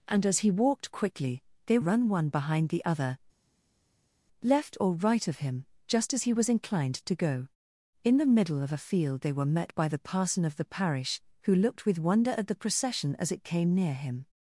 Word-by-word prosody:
And 205 -1 +2
as 195 -4 +4
he 215 -1 +4
walked 255 +9 +1
quickly, 140 - -4 0.2
they 230 +1 +5
run 230 +3 +2
one 175 -7 +1
behind 155 +1 0
the 170 - -2
other, 135 -6 -1 1.2
left 280 +5 +2
or 185 -2 +2
right 215 +5 +2
of 160 -7 -3
him, 135 -2 -5 0.2
just 230 +3 +1
as 245 -2 0
he 240 - +2
was 230 0 +2
inclined 200 - 0
to 190 - 0
go. 140 -7 -2 0.6
In 240 +2 +6
the 295 +2 +3
middle 195 - +4
of 140 +2 -4
a 150 -2 -5
field 150 -9 -1
they 150 +1 -2
were 140 0 -2
met 165 +4 -1
by 160 -2 +1
the 150 -1 -3
parson 190 +3 -1
of 155 -2 -3
the 165 - -3
parish, 150 -6 -2 0.2
who 200 - +3
looked 220 +5 +1
with 205 -5 +2
wonder 210 +10 +3
at 220 -3 -3
the 215 - -2
procession 210 - -1
as 175 - -1
it - - -7
came 170 +1 +1
near 180 -6 +1
him. 130 -1 -7
175 Hz, 205 wpm, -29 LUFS, 150-215 Hz, 1.2 s, In